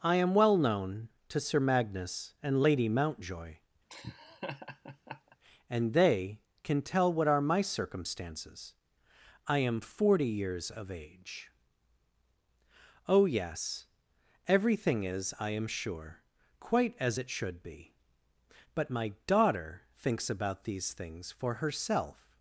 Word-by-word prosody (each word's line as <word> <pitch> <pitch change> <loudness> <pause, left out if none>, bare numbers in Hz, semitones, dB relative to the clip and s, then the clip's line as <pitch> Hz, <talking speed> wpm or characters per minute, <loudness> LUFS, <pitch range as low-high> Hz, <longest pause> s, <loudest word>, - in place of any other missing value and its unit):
I 170 +1 +4
am 180 0 +3
well 210 -1 +8
known 110 - -1 0.2
to 150 - -1
Sir 150 +1 +1
Magnus 110 -9 -1
and 135 -2 +1
Lady 135 -5 +4
Mountjoy, 95 - -3 2.1
and 115 -2 -1
they 105 - +4 0.2
can 145 -2 0
tell 180 +2 +2
what 160 -1 +1
are 145 -1 +5
my 165 +7 +2
circumstances. 90 - -6 0.7
I 145 -1 +3
am 120 -4 0
forty 195 - +3
years 95 -5 -4
of 105 -3 -11
age." 90 +2 -13 1.6
"Oh 195 +2 +7
yes; 90 - -3 0.6
everything 195 - +3
is, 95 0 -3
I 105 -1 -3
am 110 +1 -3
sure, 80 -7 -7 0.4
quite 235 -1 +2
as 125 -1 0
it 130 0 -6
should 90 -1 -5
be. - - -17 0.8
But - - -2
my 115 -4 -4
daughter 145 - +3 0.2
thinks 125 -3 -2
about 100 -3 -4
these 95 -4 -3
things 90 0 -11
for 120 -2 -4
herself." 150 +4 -3
115 Hz, 120 wpm, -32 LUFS, 95-155 Hz, 2.1 s, well